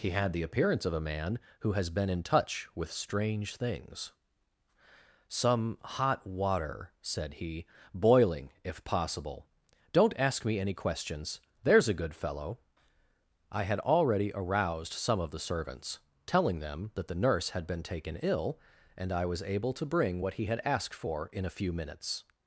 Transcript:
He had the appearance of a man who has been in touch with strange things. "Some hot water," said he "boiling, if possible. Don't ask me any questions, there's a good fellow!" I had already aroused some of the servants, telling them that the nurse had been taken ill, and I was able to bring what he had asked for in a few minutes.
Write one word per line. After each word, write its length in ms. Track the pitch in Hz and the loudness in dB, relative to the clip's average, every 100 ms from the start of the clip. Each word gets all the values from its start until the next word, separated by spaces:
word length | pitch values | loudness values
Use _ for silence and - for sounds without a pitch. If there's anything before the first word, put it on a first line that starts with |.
He 80 | 98 | 0
had 240 | 95 98 | 0 0
the 80 | 85 | 0
appearance 420 | 80 117 202 165 | -2 0 2 2
of 100 | 90 | 0
a 140 | 82 78 | 0 -2
man 300 | 76 80 120 - _ | -2 -2 -4 -6 _
who 140 | 110 | -2
has 180 | 101 85 | 0 0
been 180 | 87 98 | 0 0
in 140 | 90 | 0
touch 440 | 85 151 - - - | 4 2 2 -8 -8
with 180 | - 120 | -8 -6
strange 640 | - - 101 107 107 104 | -6 -4 -2 0 -2 -6
things. 580 | - 123 98 - - - _ _ _ _ _ _ _ - - - _ _ | -4 -4 -4 -10 -12 -14 _ _ _ _ _ _ _ -20 -20 -20 _ _
"Some 500 | - 120 120 113 - | 2 4 4 2 -4
hot 460 | - - 135 - | -10 -2 0 0
water," 680 | 101 92 98 95 76 - 95 _ | -4 -2 2 2 0 -6 -12 _
said 320 | - - 76 | -6 -4 -6
he 320 | 73 85 80 - - - | -6 -8 -8 -10 -20 -14
"boiling, 560 | 92 107 127 107 76 69 _ | 4 8 10 8 2 -6 _
if 200 | 90 - | -8 -8
possible. 600 | - 92 80 - 73 69 - _ _ _ _ | -2 0 0 -4 -8 -10 -14 _ _ _ _
Don't 260 | 160 220 - | 4 4 4
ask 240 | 135 - | 0 2
me 140 | 113 110 | 0 0
any 160 | 98 | 0
questions, 680 | 92 92 82 - 76 78 - _ _ | -2 -2 -2 -6 -6 -8 -10 _ _
there's 240 | 139 214 113 | 6 6 6
a 120 | 82 | 0
good 160 | 80 | -2
fellow!" 420 | - 78 71 76 117 _ _ _ _ _ _ _ _ _ | -4 -6 -4 -6 -8 _ _ _ _ _ _ _ _ _
I 100 | 104 | -4
had 180 | 98 101 | 0 0
already 500 | - 160 147 101 101 | 4 4 6 4 2
aroused 600 | 101 90 101 92 82 82 | -2 0 2 2 -2 -6
some 260 | - - 107 | -4 0 0
of 100 | 82 | 0
the 160 | 80 | -6
servants, 540 | - 85 73 65 - - _ _ - | -4 -2 -4 -8 -12 -14 _ _ 0
telling 340 | 180 156 85 | 2 2 0
them 320 | 76 73 107 | -4 -6 -6
that 140 | - 82 | -6 -4
the 160 | 85 | 0
nurse 260 | 123 92 - | 2 2 0
had 160 | 92 80 | -6 -4
been 160 | 87 | -6
taken 340 | - 85 - 76 | -4 -6 -6 -4
ill, 360 | 185 113 90 147 - - - - | -2 0 -2 -6 -16 -20 -20 -8
and 160 | 92 | -2
I 140 | 87 90 | 0 0
was 160 | 87 | -2
able 320 | 85 101 120 | -2 -2 -2
to 120 | 127 151 | -4 -2
bring 360 | 170 117 90 | 2 2 0
what 140 | 95 | -2
he 120 | - 104 | -2 -2
had 160 | 113 | -2
asked 300 | 143 135 - | 0 -2 -2
for 340 | - 80 76 76 | -6 -4 -4 -4
in 120 | 101 | -4
a 140 | 92 - | -6 -2
few 140 | 95 | -2
minutes. 500 | 85 73 78 - - - _ | -2 -6 -10 -8 -8 -10 _